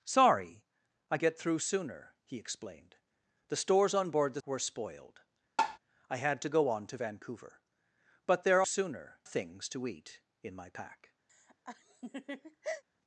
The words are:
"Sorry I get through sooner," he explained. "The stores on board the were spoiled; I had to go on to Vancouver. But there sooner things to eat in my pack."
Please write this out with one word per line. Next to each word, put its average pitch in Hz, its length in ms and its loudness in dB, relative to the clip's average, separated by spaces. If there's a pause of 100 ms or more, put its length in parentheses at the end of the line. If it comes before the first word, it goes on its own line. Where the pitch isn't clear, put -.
"Sorry 107 600 4 (440)
I 156 100 0
get 160 180 2
through 165 220 0
sooner," 139 560 -4 (100)
he 127 120 -12
explained. 92 580 -12 (520)
"The - 80 -4
stores 190 380 4
on 190 160 0
board 143 240 2
the 139 120 -6
were 135 120 -4
spoiled; 82 640 -10 (880)
I 131 80 -2
had 139 240 0
to 156 80 -4
go 147 200 4
on 104 180 -2
to 127 100 -10
Vancouver. 110 640 -8 (640)
But 180 180 2
there 190 200 6
sooner 143 580 -4
things 92 480 -6
to 127 160 -6
eat 85 340 -10 (220)
in 95 120 -10
my 90 140 -14
pack." - 420 -16 (2000)